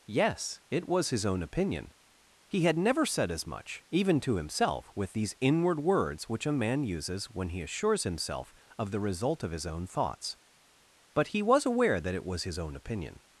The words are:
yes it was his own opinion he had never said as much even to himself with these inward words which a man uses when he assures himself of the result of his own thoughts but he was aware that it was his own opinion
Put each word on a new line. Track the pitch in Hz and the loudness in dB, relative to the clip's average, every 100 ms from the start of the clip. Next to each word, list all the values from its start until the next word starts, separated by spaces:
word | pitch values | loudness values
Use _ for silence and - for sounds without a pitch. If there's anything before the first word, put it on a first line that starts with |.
yes | - 113 208 - - - _ | -2 0 0 0 -8 -10 _
it | 147 - | -4 2
was | 180 - | 0 2
his | 117 | 0
own | 101 92 | 2 0
opinion | 82 160 190 85 50 - _ _ _ _ _ | 0 -2 0 -2 -6 -18 _ _ _ _ _
he | 196 | 2
had | 170 160 | 4 4
never | 208 285 | 2 4
said | 285 - 98 | 2 0 0
as | 82 - | -2 -6
much | 60 - - - | -10 -10 -16 -2
even | 175 190 151 | 2 4 4
to | 139 | 4
himself | 95 78 - 233 - - | 0 -2 0 0 0 -6
with | - 98 | -6 -4
these | 110 107 - | -2 -4 2
inward | 131 160 175 156 | 2 4 2 2
words | 156 190 80 78 | 2 2 2 -4
which | - 113 | -6 -4
a | 151 | 0
man | 147 110 135 | 0 2 2
uses | 127 82 76 95 - | 0 -2 -4 -6 -6
when | 92 92 | -4 -4
he | 90 | -4
assures | 80 - 214 214 | -6 -2 0 2
himself | 101 82 - 69 - - - - | 0 -2 -4 -6 -8 -16 -18 -6
of | 104 | -4
the | 104 | 0
result | 104 90 123 160 | -2 0 -2 -2
of | 92 | -4
his | 82 | -4
own | 85 82 90 | -4 -6 -4
thoughts | 151 98 - - - _ _ _ _ _ _ _ | -2 -2 -4 -10 -12 _ _ _ _ _ _ _
but | - 147 | 0 2
he | 208 | 0
was | 208 269 | 4 4
aware | 269 240 233 95 | 4 2 4 2
that | 80 | 0
it | 92 | -2
was | - 90 | -2 -4
his | 95 80 | -4 -4
own | 80 | -6
opinion | 69 - 110 64 - _ _ | -8 -6 -6 -6 -12 _ _